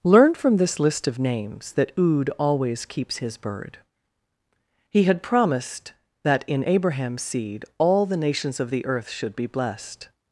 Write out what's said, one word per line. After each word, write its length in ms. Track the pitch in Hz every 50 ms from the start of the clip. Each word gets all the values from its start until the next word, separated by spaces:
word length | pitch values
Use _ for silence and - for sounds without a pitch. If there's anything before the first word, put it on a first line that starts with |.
| -
Learn 300 | 180 190 220 269 311 339
from 240 | - - 269 220
this 220 | 185 185 175 - -
list 280 | 147 151 151 - -
of 120 | 143 120 123
names, 540 | 131 127 123 113 104 107 - 110 - - -
that 180 | - 135 - _
Ood 340 | - 180 170 156 143 135 139 - -
always 460 | 147 147 147 135 131 123 117 117 -
keeps 320 | _ - - 127 - -
His 200 | - 127 117 110
bird. 400 | - - 107 104 98 - - - - _ _ _ _ _ _ _ _ _ _ _ _ _ _ _ _ _ _ _ _ _ _
He 140 | - 208 190
had 180 | 185 190 175
promised, 720 | - - 240 247 240 185 135 127 127 - - - _ - _ _ _ _ _ _ _
that 200 | 151 143 135 -
in 200 | - 147 135 131
Abraham's 560 | - 180 196 180 180 143 131 131 123 123 123
seed 420 | - - - 127 113 104 101 107 - _ _
all 280 | _ 160 175 190 202 202
the 120 | 190 190
nations 420 | 170 156 147 143 - - 143 127 -
of 140 | 131 120
the 140 | 135 123 -
earth 240 | - 131 120 110 -
should 260 | - - - 107 98
be 100 | - 120
blessed. 640 | 117 - 131 127 117 101 - - - - _ - - _ _ _ _